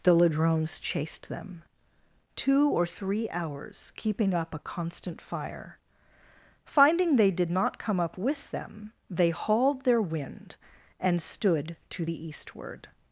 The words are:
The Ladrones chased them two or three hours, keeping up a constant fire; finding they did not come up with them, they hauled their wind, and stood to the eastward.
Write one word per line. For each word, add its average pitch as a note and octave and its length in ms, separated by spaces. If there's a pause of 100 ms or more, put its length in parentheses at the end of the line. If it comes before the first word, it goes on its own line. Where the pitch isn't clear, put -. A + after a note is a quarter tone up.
The F3+ 100
Ladrones D#3+ 640
chased - 500
them E3 340 (720)
two C#4 340
or F3 180
three G3+ 420
hours, - 680
keeping G3+ 380
up E3 220
a D3+ 40
constant - 640
fire; D#3 560 (880)
finding E4 500
they G#3+ 140
did E3+ 220
not F#3 260
come F#3 220
up E3 180
with B3+ 360
them, - 400 (180)
they E3+ 200
hauled B3+ 540
their A#3+ 180
wind, D#3+ 540 (440)
and F3 220
stood D#3+ 540 (140)
to E3 160
the E3 220
eastward. - 640 (220)